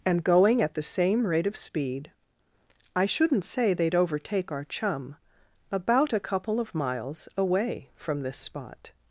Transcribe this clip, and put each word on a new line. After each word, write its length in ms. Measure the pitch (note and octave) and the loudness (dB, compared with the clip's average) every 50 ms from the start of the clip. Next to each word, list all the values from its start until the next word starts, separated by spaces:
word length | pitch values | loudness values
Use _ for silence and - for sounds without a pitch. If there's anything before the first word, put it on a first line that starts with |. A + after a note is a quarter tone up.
| _ | _
And 180 | F#3 F3 F3 E3 | 2 0 2 4
going 380 | - F3 F3+ F#3+ G#3+ B3 B3+ | 6 6 6 8 6 6 4
at 120 | F3 D3+ _ | 2 0 _
the 80 | D#3 | -4
same 460 | D3+ - - - F3 F#3 G#3 A#3+ A#3+ | -4 -4 0 0 2 2 2 2 0
rate 200 | F#3 E3 D#3+ E3 | 2 0 0 0
of 100 | G3+ G#3 | 0 -4
speed 540 | - - - - D#3 C#3 B2+ B2+ C#3 D3 - _ _ _ _ _ _ _ _ _ _ _ _ _ _ _ _ _ | -6 -14 -6 -4 -4 -2 -2 -4 -6 -10 -14 _ _ _ _ _ _ _ _ _ _ _ _ _ _ _ _ _
I 100 | F3+ F#3+ | 0 0
shouldn't 400 | G3+ - - D#4+ E4 D4 G3+ F3 | 0 2 2 2 2 2 0 0
say 280 | - - B3+ A#3+ G#3+ F3+ | -2 -2 0 2 2 2
they'd 220 | E3+ E3+ E3 E3+ | 2 2 2 4
overtake 560 | F3 F#3 E3+ D#3 D3+ _ - G#3 G3 F3+ - | 2 2 2 0 -6 _ -2 -4 -4 -2 -2
our 140 | D#3 C#3 D3 | -6 -8 -6
chum 500 | _ - - A3+ G#3 D#3+ C#3 C3 B2+ D3 _ _ _ _ _ _ _ _ _ _ _ | _ -8 -4 -2 -2 -2 -4 -6 -10 -14 _ _ _ _ _ _ _ _ _ _ _
about 400 | G3+ F#3+ F3+ - A#3 C4 D4+ D4 | -6 -4 0 2 2 2 2 2
a 80 | A#3 G3+ | 0 -4
couple 400 | - - G3 F#3+ - - G#3+ A#3 | -2 -2 -4 -4 -2 -2 -4 -4
of 160 | A3+ - - | -4 -4 -4
miles 540 | D#3 C#3+ B2+ B2+ B2 A2 C3 D#3+ - - - _ | -2 -2 -2 -4 -4 -6 -8 -10 -10 -14 -8 _
away 520 | - G3 F#3 F3+ F#3+ A#3 A#3+ C#3 - - _ _ | -2 0 2 2 0 0 -2 -6 -8 -10 _ _
from 260 | _ - - D3 D3 | _ -6 -4 -4 -2
this 160 | C3+ C3 - | -4 -6 -6
spot." 540 | - - - - D3 B2+ - - _ - - _ _ _ _ | -6 -10 -8 -10 -12 -12 -12 -16 _ -20 -20 _ _ _ _